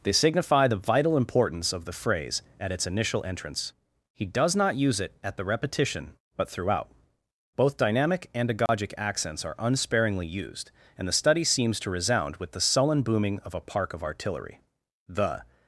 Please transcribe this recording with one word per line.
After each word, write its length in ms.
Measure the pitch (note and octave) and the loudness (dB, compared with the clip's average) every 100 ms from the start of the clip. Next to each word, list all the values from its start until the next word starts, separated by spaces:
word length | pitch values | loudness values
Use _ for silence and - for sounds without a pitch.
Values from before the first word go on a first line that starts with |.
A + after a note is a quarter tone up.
They 80 | G2+ | 2
signify 560 | G2 D#3 E3+ E3 C#3+ C3+ | 4 4 2 4 4 6
the 140 | G#2 | 2
vital 340 | G#2 A#2+ D#3 | 2 4 4
importance 580 | D#3 A#2 B2 G2+ E2 E2+ | 2 2 2 2 0 -4
of 120 | F2+ | -4
the 60 | E2+ | -8
phrase 500 | - A#2+ F2+ B1+ - - - | -4 -2 -2 -2 -8 -10 -8
at 120 | F#2+ | -6
its 160 | F#2 F#2 | -4 -2
initial 360 | G2 A2+ A2+ | 0 0 -2
entrance. 500 | F#2 F2+ D2+ C#2+ - _ _ _ _ | -4 -8 -8 -8 -10 _ _ _ _
He 120 | _ | _
does 300 | G2+ A#2+ D#3+ | -4 0 2
not 200 | G3+ G3 | 2 0
use 240 | C3 C#3 G#2 | 2 2 2
it 140 | F2+ _ | -4 _
at 140 | G2 - | -8 -6
the 80 | |
repetition, 680 | F#2+ A2 C#3+ - C#3+ - D2 - _ - | -2 -2 -2 -2 -2 -2 -10 -16 _ -6
but 120 | F2+ | -6
throughout 400 | - F#2 G2 - - _ _ _ _ _ - | -2 0 0 -4 -18 _ _ _ _ _ 2
both 200 | C3+ - | 2 4
dynamic 540 | A2 A#2 D3+ F3+ - | 2 4 2 0 -4
and 160 | A#2+ A#2+ | -4 -2
agogic 440 | G#2+ A#2 A2+ G#2 - | 0 2 2 -2 -4
accents 480 | G#2 - - D#2 | -4 -4 -6 -6
are 120 | D#2+ - | -8 -4
unsparingly 680 | A#2 C3 - A#2 A2 F#2+ E2+ | 0 0 2 2 2 0 -4
used, 420 | F#2 C2 - - _ - - | -6 -8 -10 -14 _ -20 -6
and 120 | F#2 | -2
the 40 | |
study 300 | - D3+ D#3+ | 2 4 2
seems 380 | D#3+ - A#2 G#2+ | 2 2 2 0
to 100 | G#2 | -2
resound 460 | F2+ F2+ A#2+ D2 D#2+ | -2 0 0 0 -6
with 160 | E2+ | -10
the 80 | F#2+ | -2
sullen 420 | - C3 C#3+ D3 | 2 4 4 2
booming 380 | A2+ A2 G2+ G2+ | 2 2 2 -2
of 120 | - | -6
a 80 | F2+ | -10
park 320 | - G2+ F#2 | -4 -4 -2
of 100 | E2 | -4
artillery. 580 | D#2+ D#2 G#2 D2+ G1+ - _ _ _ _ - | -8 -4 -6 -6 -10 -16 _ _ _ _ -8
The 340 | F#2 F#2+ C2 - _ | -2 0 -2 -12 _